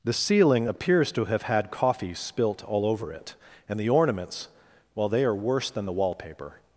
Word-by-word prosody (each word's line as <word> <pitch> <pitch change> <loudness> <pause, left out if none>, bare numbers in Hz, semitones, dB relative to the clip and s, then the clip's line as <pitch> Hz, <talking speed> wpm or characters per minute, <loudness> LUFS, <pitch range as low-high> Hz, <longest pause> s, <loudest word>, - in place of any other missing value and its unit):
The 120 - -1
ceiling 145 - +4
appears 175 -1 +2
to 115 -2 -1
have 110 -1 -1
had 105 -3 -1
coffee 120 -9 -1
spilt 105 +3 -3
all 105 0 -1
over 110 +1 -2
it, - - -14 0.3
and 105 0 -5
the 110 +2 -1
ornaments 130 - +1 0.5
well, 105 -1 0
they 115 +6 +1
are 105 - +1
worse 125 +5 -1
than 105 -2 -6
the 95 - -6
wallpaper. 90 -1 -5
110 Hz, 185 wpm, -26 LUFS, 105-125 Hz, 0.5 s, ceiling